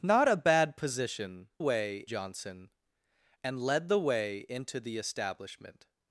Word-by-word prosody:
"Not 225 +10 +6
a 220 - +7
bad 160 -4 +5
position," 110 -10 -4
way 105 -2 -1
Johnson, 95 -3 -8 0.7
and 130 -1 -4
led 145 +6 +1
the 205 0 +5
way 105 - -1
into 130 +1 -6
the 115 -2 -7
establishment. 110 - -7
125 Hz, 130 wpm, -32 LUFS, 105-155 Hz, 0.7 s, a